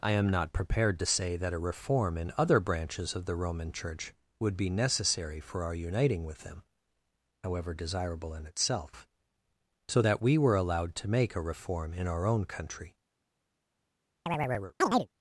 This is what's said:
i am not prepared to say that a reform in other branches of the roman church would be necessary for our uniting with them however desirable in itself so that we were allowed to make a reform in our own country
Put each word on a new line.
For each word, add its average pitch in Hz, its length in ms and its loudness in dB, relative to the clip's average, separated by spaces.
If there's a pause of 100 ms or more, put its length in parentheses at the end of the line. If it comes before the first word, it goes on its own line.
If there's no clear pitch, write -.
i 107 80 2
am 104 160 4
not 87 260 2
prepared 104 460 2
to - 60 0
say 90 320 0
that 90 160 -2
a 85 60 -2
reform 87 580 0
in 82 180 -4
other 160 240 4
branches 85 560 -2
of 90 120 -4
the 87 80 -2
roman 87 360 -2
church - 440 -10 (240)
would 104 180 0
be 95 120 0
necessary 92 680 0
for 87 240 -6
our 85 120 -4
uniting 87 500 0
with 78 140 -10
them - 240 -16 (800)
however 87 320 -4
desirable 82 580 -4
in 78 140 -10
itself - 600 -4 (800)
so - 140 6
that 107 220 6
we 131 160 6
were 135 180 6
allowed 87 400 0
to - 140 -6
make 117 260 2
a 92 60 -2
reform 82 520 -4
in 90 140 -2
our 85 180 0
own 107 200 2
country - 500 -12 (2250)